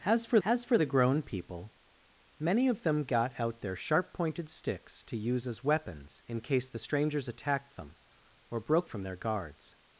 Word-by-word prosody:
As 225 Hz, +3 st, +3 dB
for 230 Hz, -1 st, +6 dB
as 235 Hz, +5 st, +2 dB
for 240 Hz, -2 st, +5 dB
the 160 Hz, -, +4 dB
grown 135 Hz, +3 st, +4 dB
people, 90 Hz, -4 st, -8 dB, 0.7 s
many 205 Hz, -, +3 dB
of 235 Hz, -, 0 dB
them 150 Hz, -2 st, +2 dB
got 120 Hz, -2 st, 0 dB
out 115 Hz, 0 st, -2 dB
their 95 Hz, -2 st, -4 dB
sharp 155 Hz, -, +1 dB
pointed 165 Hz, -2 st, -3 dB
sticks 160 Hz, -, -5 dB
to -, -, -6 dB
use 125 Hz, +3 st, -1 dB
as 120 Hz, +3 st, -6 dB
weapons 95 Hz, -, -1 dB
in 115 Hz, -1 st, -4 dB
case 130 Hz, +1 st, 0 dB
the 115 Hz, -, -7 dB
strangers 145 Hz, +3 st, 0 dB
attacked 140 Hz, +3 st, -2 dB
them 75 Hz, +2 st, -14 dB, 0.5 s
or 115 Hz, -1 st, -3 dB
broke 160 Hz, -, +2 dB
from 105 Hz, -, -8 dB
their 95 Hz, -1 st, -6 dB
guards. 100 Hz, -7 st, -5 dB
130 Hz, 185 wpm, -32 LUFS, 115-155 Hz, 0.7 s, for